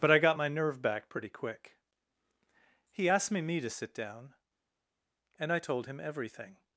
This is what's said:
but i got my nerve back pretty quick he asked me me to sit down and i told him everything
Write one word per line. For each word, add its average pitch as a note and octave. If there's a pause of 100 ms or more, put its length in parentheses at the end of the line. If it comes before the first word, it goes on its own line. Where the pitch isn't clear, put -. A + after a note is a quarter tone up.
but D3+
i D#3
got D#3
my D3
nerve D3
back G#2+
pretty G#2+
quick - (1080)
he F3+
asked F#3+
me G3
me E3
to A#2
sit -
down A#2 (1040)
and D#3
i E3+
told B2
him C3+
everything B2 (140)